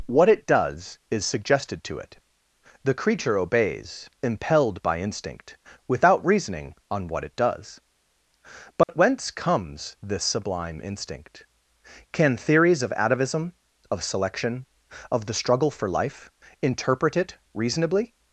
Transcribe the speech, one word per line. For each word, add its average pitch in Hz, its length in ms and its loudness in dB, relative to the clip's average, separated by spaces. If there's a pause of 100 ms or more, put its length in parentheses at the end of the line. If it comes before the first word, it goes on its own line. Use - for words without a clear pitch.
What 151 220 6
it - 180 2
does 87 500 0 (140)
is 107 160 -2
suggested 117 560 0
to 73 160 -8
it; - 180 -16 (680)
the 135 120 2
creature 151 420 0
obeys, 90 720 0 (140)
impelled 117 580 0
by 85 180 0
instinct, - 600 -8 (280)
without 165 380 4
reasoning 95 480 -2 (160)
on 98 180 -4
what 78 160 -6
it 80 120 -12
does. - 440 -2 (1000)
But - 180 2
whence 240 340 2
comes 90 720 -4
this 98 220 -4
sublime 87 580 -4
instinct? - 680 -12 (680)
Can 139 240 4
theories 160 440 4
of 110 120 -4
atavism, 131 640 0 (360)
of 95 140 -4
selection, 117 600 -4 (440)
of 113 140 -2
the 107 100 -6
struggle 131 360 2
for - 180 -4
life, 90 420 -4 (300)
interpret 131 560 0
it 185 220 -2 (140)
reasonably?" 165 600 -2 (180)